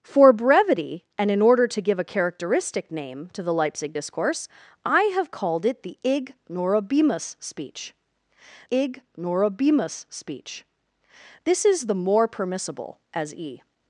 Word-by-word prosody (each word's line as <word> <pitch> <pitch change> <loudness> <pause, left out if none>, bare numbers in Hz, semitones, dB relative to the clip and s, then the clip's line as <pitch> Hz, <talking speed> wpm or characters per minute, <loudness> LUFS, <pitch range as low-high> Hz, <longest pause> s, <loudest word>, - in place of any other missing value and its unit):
For 275 -2 +8
brevity, 240 - +3
and 205 0 +1
in 205 0 +1
order 245 +2 +6
to 225 -2 -5
give 205 -1 0
a - - 0
characteristic 180 - -2
name 145 +1 -10
to 200 - -8
the 170 -1 -1
Leipzig 155 -2 -2
discourse, 155 - -4 0.4
I 420 +1 +4
have 380 -5 -1
called 170 -1 -3
it 240 +2 -1
the" 180 - -12
Ig 270 +1 -1 0.2
norabimus 205 - 0
speech - - -11 0.8
Ig 260 +1 -1 0.2
norabimus 195 - 0
speech"; - - -12 0.8
this 360 +5 +2
is 375 - +3
the 215 - 0
more 200 +5 +2
permissible, 185 -6 -7
as 155 -3 -6
E. 150 -7 -12
205 Hz, 140 wpm, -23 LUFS, 175-265 Hz, 0.8 s, For